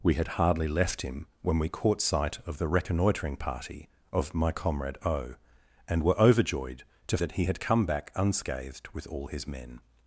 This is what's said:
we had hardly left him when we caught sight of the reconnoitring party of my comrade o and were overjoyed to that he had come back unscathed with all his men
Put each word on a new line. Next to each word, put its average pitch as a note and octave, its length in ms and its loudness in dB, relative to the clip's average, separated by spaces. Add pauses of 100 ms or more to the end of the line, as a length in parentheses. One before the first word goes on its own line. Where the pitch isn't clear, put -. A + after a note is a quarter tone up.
we D#2+ 120 6
had D2+ 140 0
hardly E2+ 380 2
left E2 360 0
him C#2 240 -6 (160)
when E2 160 2
we D#2 100 0
caught - 320 2
sight D2+ 460 0
of D2+ 100 -8
the E2 100 -2
reconnoitring E2+ 720 2
party - 520 -8 (220)
of D#2 220 -2
my E2 180 2
comrade C#2 540 -4
o C#2 300 -2 (520)
and E2 140 2
were E2 180 2
overjoyed E2+ 640 4 (220)
to - 140 0
that E2+ 120 -2
he F2+ 140 0
had F2+ 160 -2
come A2+ 240 2
back D2+ 300 -4
unscathed C2+ 800 -2
with - 120 -8
all C#2 200 -8
his C#2 200 -8
men B1 340 -10 (260)